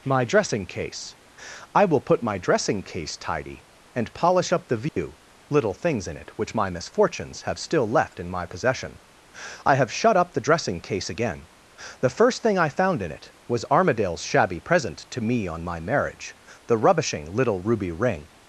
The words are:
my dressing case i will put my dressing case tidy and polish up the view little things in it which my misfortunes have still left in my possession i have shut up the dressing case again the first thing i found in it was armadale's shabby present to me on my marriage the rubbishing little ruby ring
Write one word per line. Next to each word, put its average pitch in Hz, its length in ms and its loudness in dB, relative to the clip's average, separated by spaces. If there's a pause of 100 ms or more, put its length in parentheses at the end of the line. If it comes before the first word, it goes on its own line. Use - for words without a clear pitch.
my 135 200 2
dressing 123 400 2
case - 500 -10 (600)
i 170 100 8
will 151 160 2
put - 220 2
my 104 160 -2
dressing 147 420 0
case 82 340 -8
tidy 71 500 -8 (280)
and 117 220 -4
polish 180 360 2
up 170 160 0
the 123 100 0
view 90 420 -6 (280)
little 131 280 2
things 131 320 -2
in 78 100 -8
it 78 200 -16
which - 180 -4
my 101 160 0
misfortunes 87 720 -2
have 90 160 -6
still 143 280 0
left 127 320 0
in 87 80 -8
my 90 200 -6
possession 90 500 -2 (680)
i 139 100 6
have 131 160 2
shut 220 240 4
up 175 160 4
the 123 140 -4
dressing 135 340 2
case 92 300 -4
again 92 400 -6 (500)
the 127 160 0
first 233 260 4
thing 208 160 2
i 160 120 4
found 180 320 0
in 80 100 -4
it - 220 -16 (120)
was 110 240 -2
armadale's 113 540 2
shabby 101 380 2
present 127 380 0 (100)
to - 100 -8
me 110 280 0
on 82 180 -6
my 85 160 -6
marriage 95 520 -4 (340)
the 117 100 4
rubbishing 117 520 2
little 104 320 0
ruby 98 300 0
ring 82 380 -2 (180)